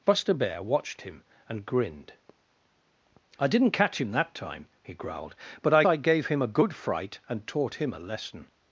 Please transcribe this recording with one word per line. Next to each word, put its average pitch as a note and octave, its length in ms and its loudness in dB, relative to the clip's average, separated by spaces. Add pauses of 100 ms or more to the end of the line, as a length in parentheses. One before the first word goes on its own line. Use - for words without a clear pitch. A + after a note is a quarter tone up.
Buster G3+ 300 4
Bear F#2+ 300 -2
watched C3 380 -4
him E2+ 220 -14 (240)
and G#2+ 160 -8
grinned. F#2+ 500 -4 (1200)
"I C#3+ 80 0
didn't A3+ 240 4
catch - 320 2
him A#2 120 -2
that C#3+ 200 0
time," D2+ 340 -10 (140)
he F2+ 140 -14
growled, D#2 400 -8 (260)
"but D3+ 140 4
I D#3 80 8
I E3 140 6
gave D#3+ 300 2
him D3 120 0
a B2+ 80 2
good D3+ 260 2
fright F#2 540 -4
and A2 180 -6
taught C#3+ 280 -2
him C#3 180 -2
a E2 80 -10
lesson." F2+ 500 -10 (220)